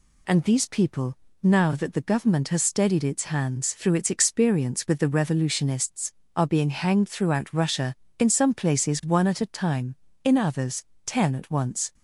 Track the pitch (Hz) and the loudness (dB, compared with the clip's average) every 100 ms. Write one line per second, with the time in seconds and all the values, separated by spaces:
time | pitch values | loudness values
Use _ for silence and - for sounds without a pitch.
0 | _ _ - 180 156 240 - - 175 - | _ _ 0 2 4 0 0 0 0 0
1 | 127 - - _ 190 190 170 143 160 156 | -6 -8 -20 _ 2 4 4 0 -2 -4
2 | - 226 233 160 139 170 - - 196 180 | -2 0 2 0 0 -2 0 0 2 2
3 | 139 143 - 151 131 127 - - 190 165 | 0 -4 -4 -2 -2 -4 -6 -4 0 0
4 | - - - - 233 185 127 - - 156 | -2 -2 -2 2 2 2 0 -4 -2 0
5 | 151 151 151 160 156 - 143 131 - - | 2 0 0 0 0 0 -2 -2 -6 -8
6 | - _ _ - 160 160 147 139 180 196 | -12 _ _ -2 0 2 0 -2 0 2
7 | 202 - 180 139 - 156 160 - 131 - | 0 -2 0 0 -2 -2 -2 -2 -4 -6
8 | - - 233 - 269 240 175 143 - 147 | -18 -2 0 2 0 2 0 0 0 -4
9 | 156 170 190 185 220 - 180 135 127 - | 0 2 2 0 -6 -4 -2 -2 -4 -10
10 | - - 269 262 190 139 131 - - - | -20 -6 2 2 2 -2 -4 -6 -14 -16
11 | - 254 165 131 - 147 127 - - _ | -6 0 0 0 -4 -2 -2 -6 -10 _